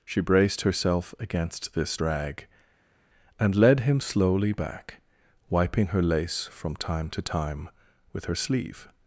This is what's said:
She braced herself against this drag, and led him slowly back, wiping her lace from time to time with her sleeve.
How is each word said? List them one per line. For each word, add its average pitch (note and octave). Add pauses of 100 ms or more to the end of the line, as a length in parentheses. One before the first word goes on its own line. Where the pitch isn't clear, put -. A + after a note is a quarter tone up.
She -
braced F#2+
herself F2+
against -
this -
drag, D2+ (920)
and G2
led B2
him C#3
slowly G2
back, - (500)
wiping F2
her F#2+
lace E2
from -
time D#2+
to -
time D2+ (440)
with -
her G#2+
sleeve. - (180)